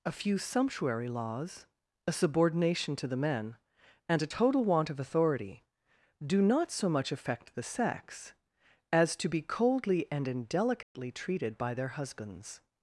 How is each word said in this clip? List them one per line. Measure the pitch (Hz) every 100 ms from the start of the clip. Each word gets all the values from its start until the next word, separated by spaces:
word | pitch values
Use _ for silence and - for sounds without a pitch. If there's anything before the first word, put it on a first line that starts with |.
A | 185
few | - 208 196
sumptuary | - 247 262 - 147 113 123
laws, | 120 113 113 170 - - _ _ _ -
a |
subordination | 156 175 151 170 165 170 175 -
to | 143 131
the | 127
men, | 147 127 110 117 _ _ - _ -
and | 165
a | 151
total | - 247 269
want | 214 165 160
of | 143
authority, | 131 160 160 131 98 - _ _ _ _ _ _
do | 143 196
not | 196 269 339
so | - 190
much | 147 -
affect | 135 - 120 - -
the |
sex, | - - 214 - - - - _ _ _ _ _ _
as | 165 165 -
to | 175
be | 160
coldly | - - 240 262 208 180 -
and | 147 131
indelicately | 123 117 165 240 240 - - 127
treated | - - 185 113 110
by | 120
their | 123 131
husbands. | 135 135 - 107 90 104 - _ _